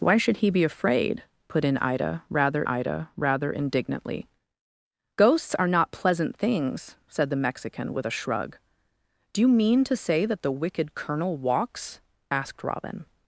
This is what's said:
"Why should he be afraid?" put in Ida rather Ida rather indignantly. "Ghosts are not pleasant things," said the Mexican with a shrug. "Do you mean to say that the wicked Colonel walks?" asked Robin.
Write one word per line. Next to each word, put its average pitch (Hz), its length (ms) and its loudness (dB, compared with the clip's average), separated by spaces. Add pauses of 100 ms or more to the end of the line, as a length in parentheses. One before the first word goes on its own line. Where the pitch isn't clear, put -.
"Why 175 160 4
should 220 200 2
he 208 120 2
be 180 140 4
afraid?" 196 600 0 (220)
put 156 160 0
in 139 140 2
Ida 147 500 -2
rather 147 360 0
Ida 123 520 -2
rather 143 380 0
indignantly. - 760 -4 (880)
"Ghosts 254 400 4
are 180 120 2
not 175 220 2
pleasant 170 440 0
things," 170 640 -4 (120)
said 143 200 -2
the 139 80 -2
Mexican 131 560 -4
with 131 140 -4
a 117 40 -2
shrug. - 460 -6 (760)
"Do 202 80 2
you 254 60 6
mean 240 360 4
to 262 100 0
say 165 300 0
that 220 160 -4
the 143 100 0
wicked 156 440 -4
Colonel 156 420 -4
walks?" 131 640 -4 (300)
asked - 340 -4
Robin. - 400 -6 (240)